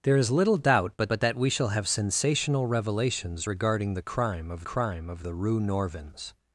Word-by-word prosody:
There 135 0 +5
is 125 -3 +3
little 195 +9 +4
doubt 130 - +4
but 110 0 -1
but 115 -2 -1
that 120 0 +2
we 130 +2 +2
shall 135 -3 +1
have 105 -1 -2
sensational 130 +8 +2
revelations 110 -6 -2
regarding 105 0 -1
the 90 -2 -5
crime 90 -8 -3
of 85 0 -10
crime 90 -5 -4
of 85 0 -11
the 85 -1 -8
rue 110 +5 -1
Norvins. 95 -7 -5
110 Hz, 195 wpm, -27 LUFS, 90-125 Hz, -, There